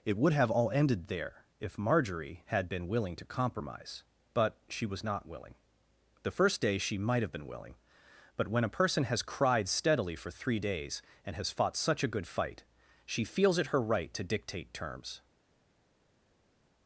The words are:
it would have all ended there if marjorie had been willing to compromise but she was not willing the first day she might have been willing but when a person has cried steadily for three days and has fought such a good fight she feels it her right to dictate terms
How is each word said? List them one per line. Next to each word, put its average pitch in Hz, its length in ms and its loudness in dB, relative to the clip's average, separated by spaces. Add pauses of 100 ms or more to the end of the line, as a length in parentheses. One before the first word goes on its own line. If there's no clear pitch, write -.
it 101 140 0
would 151 160 4
have 135 160 4
all 117 220 4
ended 131 340 4
there - 400 -6 (140)
if - 180 -6
marjorie 101 720 2
had 98 200 0
been 87 200 -4
willing 95 300 -2
to - 80 -12
compromise - 760 -6 (320)
but 110 240 2 (120)
she - 180 -4
was 98 160 -4
not 104 240 -4
willing 73 300 -14 (680)
the 98 80 -2
first - 300 2
day 98 180 2
she 101 180 -2
might 113 260 2
have 90 100 -4
been 73 160 -10
willing 58 260 -12 (600)
but - 100 0
when 117 160 2
a 107 60 0
person 170 360 2
has 113 180 0
cried 120 440 2
steadily 110 480 2
for 87 160 -8
three 113 300 0
days 87 420 -4 (240)
and - 100 -6
has - 140 -4
fought 98 260 0
such - 280 0
a 131 40 0
good 107 200 -2
fight - 360 -4 (440)
she - 160 -2
feels 185 340 4
it 180 100 0
her 135 140 2
right 107 320 0
to 107 100 -4
dictate 90 480 -4
terms 65 500 -10 (1600)